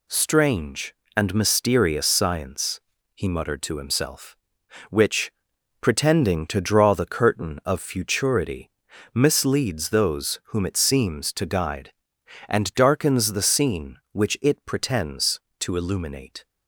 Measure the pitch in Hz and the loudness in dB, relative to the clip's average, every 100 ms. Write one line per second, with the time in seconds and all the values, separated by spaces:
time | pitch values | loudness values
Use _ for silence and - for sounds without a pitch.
0 | _ - - 156 147 101 73 69 - _ | _ -4 2 4 4 0 -4 -10 -14 _
1 | _ - 101 101 104 - 120 127 90 73 | _ 0 0 2 2 0 2 4 2 0
2 | - - 95 87 67 67 - - _ _ | -2 0 0 -2 -8 -8 -8 -8 _ _
3 | _ - 98 85 76 73 - 76 71 - | _ -6 -4 -2 -4 -6 -6 -8 -4 -4
4 | 65 67 - _ _ _ _ - - 98 | -6 -10 -20 _ _ _ _ -20 -4 2
5 | 104 - - _ _ _ _ _ - 113 | 2 2 -8 _ _ _ _ _ 0 2
6 | 151 160 110 82 78 101 87 104 107 95 | 4 4 4 0 -2 -4 2 4 6 4
7 | 85 - 117 - 85 73 - 92 - 92 | -2 2 2 2 -8 -8 -4 -4 -4 -8
8 | 87 - 135 117 73 65 - _ _ - | -4 -2 0 0 -2 -8 -14 _ _ -20
9 | - 113 143 - 135 143 120 78 78 107 | -6 2 4 4 2 0 0 -4 0 2
10 | 98 73 - - _ 110 87 - - 135 | 2 0 -6 -10 _ -4 -2 0 2 2
11 | 101 76 - - 87 95 82 71 67 _ | 0 -4 -8 -6 -4 -2 -2 -6 -12 _
12 | _ _ _ - - 107 101 - 131 151 | _ _ _ -20 -4 -2 0 2 4 4
13 | 151 131 107 101 - - 147 87 69 64 | 2 2 0 0 0 2 0 -2 -8 -16
14 | _ 92 104 - 147 139 - - - 127 | _ -2 -2 0 0 -2 -4 -6 -2 -2
15 | 78 67 - - _ _ - 87 87 98 | -2 -2 -4 -4 _ _ -4 -4 -2 -4
16 | 78 69 65 - _ _ | -4 -10 -16 -20 _ _